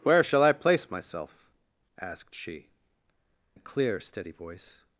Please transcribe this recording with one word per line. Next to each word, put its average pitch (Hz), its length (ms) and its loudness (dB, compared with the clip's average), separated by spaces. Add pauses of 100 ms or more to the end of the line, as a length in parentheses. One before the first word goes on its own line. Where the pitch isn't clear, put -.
"Where 160 200 6
shall 143 200 4
I 147 100 6
place 170 380 0
myself?" 87 600 -12 (500)
asked - 340 -14
she, - 360 -14 (840)
a - 40 -20
clear, 120 420 -2
steady 85 320 -12
voice. - 540 -18 (160)